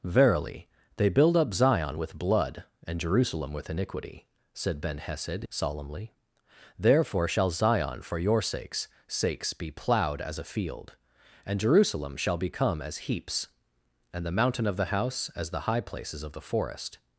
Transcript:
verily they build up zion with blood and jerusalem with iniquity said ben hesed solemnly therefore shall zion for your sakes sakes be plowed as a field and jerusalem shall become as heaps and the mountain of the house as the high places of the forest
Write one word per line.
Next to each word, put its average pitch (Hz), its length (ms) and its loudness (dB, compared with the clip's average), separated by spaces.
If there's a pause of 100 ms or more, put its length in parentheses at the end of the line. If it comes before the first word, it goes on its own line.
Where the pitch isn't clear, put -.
verily 90 640 4 (300)
they 104 120 4
build 156 280 6
up 143 160 2
zion 87 460 4
with 80 200 -4
blood 87 460 0 (240)
and 82 120 -4
jerusalem 82 520 0
with 73 180 -6
iniquity - 560 -6 (280)
said 76 280 -2
ben 76 160 -4
hesed 82 520 -6
solemnly 73 640 -6 (640)
therefore 107 500 4
shall 95 220 2
zion 82 520 2
for - 160 -6
your 101 240 4
sakes - 460 -6 (200)
sakes - 460 -2
be 80 180 -6
plowed 92 500 0
as 78 160 -6
a 76 60 -8
field 76 520 -6 (500)
and 101 140 -2
jerusalem 107 560 4
shall 87 220 0
become 90 440 0
as - 280 -8
heaps - 380 -4 (640)
and 87 120 -4
the 85 60 -2
mountain 117 340 0
of 95 120 0
the 95 80 2
house 107 500 -2
as 82 140 -4
the 80 120 -4
high 113 200 0
places 71 420 -10
of 76 80 -8
the 76 100 -12
forest - 580 -4 (200)